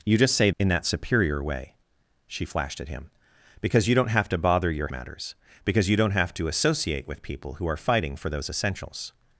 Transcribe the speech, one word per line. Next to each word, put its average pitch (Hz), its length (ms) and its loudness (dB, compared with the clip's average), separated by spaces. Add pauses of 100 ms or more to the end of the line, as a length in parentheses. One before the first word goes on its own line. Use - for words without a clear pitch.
"You 107 120 4
just - 180 4
say 104 220 4
in 98 100 2
that 87 180 2
superior 82 560 0
way," 69 320 -8 (520)
she - 180 -8
flashed - 360 -6
at 69 100 -10
him, 65 200 -10 (520)
"because 107 260 4
you 120 80 4
don't 127 140 4
have 110 200 0
to 92 80 -2
bother 87 340 2
your 73 180 -4
matters, 65 460 -12 (300)
because 98 240 2
you 104 80 6
don't 107 140 4
have 92 240 0
to 82 120 -4
associate 80 600 -2
with 71 140 -10
people 69 340 -10
who 87 120 -6
are 78 100 -2
fighting 87 380 0
for 78 140 -8
those 73 200 -6
essentials. - 640 -6 (260)